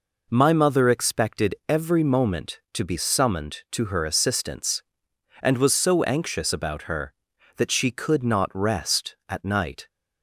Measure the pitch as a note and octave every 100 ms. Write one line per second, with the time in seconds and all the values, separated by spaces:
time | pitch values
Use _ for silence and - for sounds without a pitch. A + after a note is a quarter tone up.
0 | _ _ _ A#2 D3 E3 D3 C3+ B2 A#2+
1 | - - A2 - G#2 - - D#3 D#3+ E3+
2 | D3+ C3 A#2+ E2+ B1 - _ - F2+ F2
3 | - - B2+ F2 D2+ - _ - G#2+ F#2+
4 | D#2 - C3 A#2+ - C2 - - _ _
5 | _ _ _ - B2+ B2+ C3+ - F#3 F3
6 | - C#3 E3 - - E2 D#2 D2+ - D#2
7 | C2+ _ _ _ _ - A#2+ - C3 -
8 | - D3+ B2 G#2 F#2+ F#2+ G#2 G2 - -
9 | - - - F#2 G2 G2+ D#2 - - _
10 | _ _